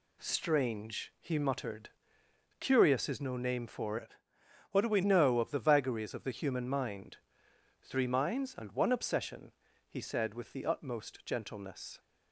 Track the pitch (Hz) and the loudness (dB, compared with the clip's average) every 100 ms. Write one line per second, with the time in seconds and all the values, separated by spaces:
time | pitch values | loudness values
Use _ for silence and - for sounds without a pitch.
0 | _ _ - - - 151 127 107 110 107 | _ _ -6 -4 2 2 2 -2 -6 -10
1 | - _ - 156 143 127 120 110 107 _ | -10 _ -2 0 2 0 -4 -8 -12 _
2 | _ _ _ _ _ _ - 262 170 131 | _ _ _ _ _ _ 4 6 8 6
3 | - 120 139 127 127 123 120 - 110 110 | 0 -4 -4 -2 -2 -2 -4 -4 -2 -4
4 | 110 - _ _ _ - _ 190 214 202 | -6 -20 _ _ _ -20 _ 0 2 2
5 | 196 190 139 120 113 139 113 147 131 113 | 4 6 6 4 0 2 4 4 4 -4
6 | 107 110 131 - 147 127 123 139 123 101 | -4 -6 -6 -2 -2 -2 -2 -2 -2 -6
7 | - - _ _ _ _ _ _ - 131 | -12 -20 _ _ _ _ _ _ -4 -2
8 | 127 127 151 254 269 - 107 104 190 247 | 2 2 0 -2 -4 -8 -8 0 2 2
9 | - 143 - 110 95 _ _ _ _ 135 | 0 -2 -2 -12 -16 _ _ _ _ -10
10 | - 127 110 110 117 139 139 - 139 120 | -4 -2 -2 -4 -8 -6 -4 -4 -4 -6
11 | - - - 123 107 104 98 - - - | -8 -16 -6 -6 -4 -10 -10 -12 -14 -16
12 | _ _ _ | _ _ _